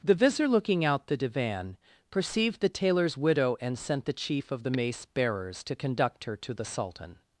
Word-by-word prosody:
The 200 - +7
vizier 275 - +5
looking 210 - +3
out 140 -2 +2
the 145 - 0
divan, 110 -9 -3 0.3
perceived 220 +4 +1
the 195 - +4
tailor's 180 -6 +2
widow, 140 -4 +3
and 125 0 -3
sent 145 0 -3
the 145 - -1
chief 140 -2 -3
of 130 -4 -5
the 130 - -2
mace 120 -2 -2
bearers 100 -8 -2
to 140 - -5
conduct 125 -2 -1
her 110 - -5
to 125 - -7
the 115 -1 -7
sultan. 90 -6 -7
135 Hz, 195 wpm, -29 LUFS, 120-170 Hz, 0.3 s, The